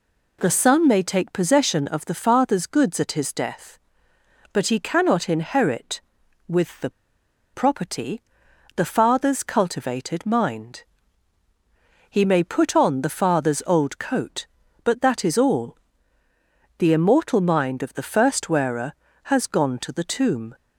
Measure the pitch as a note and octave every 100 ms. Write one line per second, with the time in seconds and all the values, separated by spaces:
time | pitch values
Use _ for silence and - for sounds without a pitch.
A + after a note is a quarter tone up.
0 | _ _ _ _ F#3 - B3+ D4 D#4+ G3+
1 | F3+ F#3+ - - F3 C#4+ B3+ D#3 C#3+ D3
2 | - F3 A#3 B3 B3+ F#3+ - D4 B3 -
3 | D3 D#3 C#3 - A#2+ - - - _ _
4 | _ _ _ _ _ G3+ F#3+ A3+ - E4
5 | F#4 F3+ - D#3+ E3 C#4 G3 A#2 _ -
6 | _ _ _ _ - F3 E3+ - C3+ _
7 | _ _ _ _ _ - C4 C#4 F3 -
8 | A#2+ G#3+ _ _ _ _ _ - - -
9 | A3+ C4 C#4 C4+ - - F3 - C3 B2+
10 | - E3 G#3 A#3 F3+ A2 A2+ - _ _
11 | _ _ _ _ _ _ _ _ _ _
12 | _ G3+ G3 F#3 F3 - D#4+ E4 B3+ C3
13 | C3 - F#3 F3 D3+ C#3+ - E3+ C#3 -
14 | - B3 A2+ - - _ _ _ - A#3+
15 | C4 A#3+ F3+ G#3+ C4+ D3+ A#2 _ _ _
16 | _ _ _ _ _ _ _ _ E3+ D#3+
17 | F3 C#4+ - G#3 F3+ D#3+ C3 C3 C#3 -
18 | - G#3+ B3+ - - D#3 C3 A#2+ B2+ -
19 | _ _ - C4+ - F#3+ C#3 B2 - D3
20 | E3+ - C4 B2+ A2+ - _